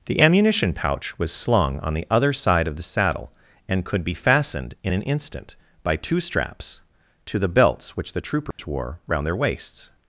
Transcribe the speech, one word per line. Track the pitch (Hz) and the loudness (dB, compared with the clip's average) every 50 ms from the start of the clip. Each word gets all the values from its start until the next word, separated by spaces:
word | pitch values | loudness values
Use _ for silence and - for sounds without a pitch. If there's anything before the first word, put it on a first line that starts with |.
| _ | _
The | - 143 - | -2 2 4
ammunition | 160 160 175 196 214 220 208 - - 92 80 | 6 6 6 6 6 4 2 2 0 0 0
pouch | - - 73 71 - - - - - | 0 0 -2 -2 -2 -4 -12 -4 -4
was | 87 - | -2 0
slung | - - - 120 120 101 80 67 67 - | 0 0 2 4 4 4 4 2 0 -2
on | 80 80 78 | -4 -2 -2
the | 78 - _ | -2 0 _
other | 110 117 131 143 139 | 2 2 2 2 0
side | - - 107 90 85 80 | 0 2 2 4 4 2
of | 80 73 | 0 -4
the | 78 90 | -6 -8
saddle, | - - 113 101 90 65 - 57 - _ _ _ _ _ _ _ | -4 -2 0 0 0 0 -2 -8 -12 _ _ _ _ _ _ _
and | - 95 92 87 | -2 -2 -2 0
could | - - 95 82 | 0 -2 -2 -2
be | 90 87 | -2 -6
fastened | - - 135 131 147 139 - - 71 64 62 - _ - | 0 2 2 4 4 2 0 -4 -4 -6 -8 -12 _ -2
in | 98 | -2
an | 87 95 | -2 0
instant, | - - 143 147 - - - 65 - - - _ _ _ _ _ _ | 0 -2 -4 -4 -4 -6 -10 -12 -14 -14 -20 _ _ _ _ _ _
by | 85 80 | -2 -2
two | 78 - - 165 175 | -2 -2 -2 -2 -2
straps, | 170 - - - - - - _ - - - - _ _ _ _ _ _ _ _ _ | -2 -2 -2 -2 -2 -2 -8 _ -8 -8 -8 -10 _ _ _ _ _ _ _ _ _
to | - - 104 | -4 -2 0
the | 95 90 | 0 2
belts | 90 123 123 78 58 - - - - | 4 6 6 6 4 0 -10 -8 -8
which | - 85 - - | -8 -8 -6 -8
the | - | -8
troopers | - - - 151 147 - - - - | -6 -4 -4 -4 -4 -6 -12 -10 -8
wore | - 71 67 62 62 80 - _ | -6 -6 -6 -6 -6 -10 -12 _
round | - 82 71 73 | -4 -2 -2 0
their | 80 87 | -2 -2
waists. | 104 139 117 65 - - - - - - - _ _ _ | 0 -2 -2 -2 -4 -6 -8 -8 -10 -14 -14 _ _ _